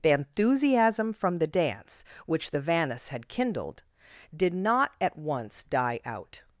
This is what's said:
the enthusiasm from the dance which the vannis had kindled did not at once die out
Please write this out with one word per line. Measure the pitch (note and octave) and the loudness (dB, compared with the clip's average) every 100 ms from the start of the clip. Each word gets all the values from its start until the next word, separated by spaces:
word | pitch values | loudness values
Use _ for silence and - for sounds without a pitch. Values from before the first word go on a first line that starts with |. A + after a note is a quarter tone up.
the | D#3+ | 4
enthusiasm | C#3+ C#3+ - A3 C4+ C#4+ B3 A3+ A3 A3 | 2 0 0 2 4 4 4 4 2 -4
from | G#3+ F#3+ F3 | 0 -2 0
the | D#3 | 0
dance | F#3 D#3 G2+ - - - - | 2 0 -2 -4 -6 -6 -18
which | - D#3 - | -4 -2 0
the | C#3+ | -2
vannis | C#3+ E3 D3+ B2 - | 0 2 0 -2 -4
had | B2+ A2+ | -4 -8
kindled | - B3 D#3 D2 D2 _ _ - - - | -4 -2 -2 -6 -10 _ _ -20 -20 -18
did | D#3 F3+ | 0 0
not | F3+ G3+ B3 C#4 _ | 2 0 2 0 _
at | F#3 - | -4 -2
once | D3+ C3+ G#2+ - | -4 -4 -4 -6
die | - C3+ B2 A#2+ | -2 0 0 -2
out | A#2+ G#2+ - - _ _ | -6 -10 -12 -16 _ _